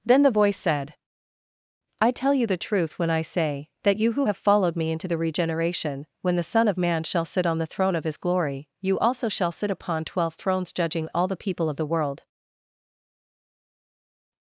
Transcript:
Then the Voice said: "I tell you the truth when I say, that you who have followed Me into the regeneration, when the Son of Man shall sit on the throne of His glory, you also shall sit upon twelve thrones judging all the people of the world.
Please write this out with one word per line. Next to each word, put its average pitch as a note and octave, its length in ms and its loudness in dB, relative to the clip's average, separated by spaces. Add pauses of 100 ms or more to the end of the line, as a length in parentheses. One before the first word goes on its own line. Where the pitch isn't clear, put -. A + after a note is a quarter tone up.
Then C4 200 6
the C#4 80 6
Voice G3+ 260 2
said: C#3+ 380 -4 (1040)
"I A3 100 4
tell C4 240 2
you B3+ 140 2
the F#3 100 0
truth F3 400 -2
when E3 140 0
I D#3+ 100 0
say, D3+ 480 -2 (140)
that G3+ 160 2
you A3 140 2
who C#4 120 0
have G#3+ 140 0
followed G3 400 2
Me D#3+ 160 0
into D#3+ 160 -4
the E3 80 0
regeneration, E3 880 -2 (140)
when F3+ 160 0
the E3+ 140 -2
Son A3+ 180 4
of F3 80 0
Man E3+ 260 0
shall E3 220 -2
sit F3 200 -2
on E3 140 0
the D#3+ 140 -4
throne F#3+ 240 0
of D#3 80 -4
His D#3 120 -4
glory, D#3 520 -2 (120)
you F#3 200 0
also A#3+ 260 0
shall F3+ 240 0
sit G3 220 -4
upon D#3+ 320 -4
twelve E3 300 -2
thrones F#3 360 -2
judging E3 420 -2
all F3+ 140 2
the F#3 160 -6
people E3+ 260 0
of D3 60 -2
the D#3 120 -2
world. D3 360 -2 (2250)